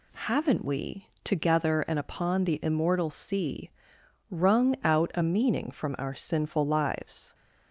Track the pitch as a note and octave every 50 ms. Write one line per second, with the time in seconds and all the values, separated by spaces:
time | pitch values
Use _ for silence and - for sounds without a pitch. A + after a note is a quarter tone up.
0 | _ _ - - - - A3+ C#4+ D#4 D#4 G#3+ - - C#3 C#3+ - - C#2 - G3
1 | - _ _ _ _ - G3+ D#3+ - E3+ E3 E3 - D#3+ D#3 D#3 - - D#3+ D3+
2 | C#3+ - - - F3 F3 F3+ F#3+ F#3 F3 D#3 - - D#3 D#3 D#3 D#3+ F3 F3+ F3+
3 | E3+ D#3 - - - - G3+ G3+ F3+ C#3+ - - E3+ - _ _ _ _ - _
4 | - _ _ _ _ _ F#3+ D#3+ F3 F#3+ G#3+ A#3+ B3+ C4 C4 - - E3 D#3 D#3
5 | E3 - - F3+ E3 E3 F3 G#3 B3 C4+ E3 - - - - - - C#3+ C#3+ -
6 | C#3 C3+ C3+ - - - E3+ D#3 D3+ D3+ - D3+ D3 D3 D3+ D#3 D3 C3 - -
7 | - - - - - - _ _ _ _ _ _ _ _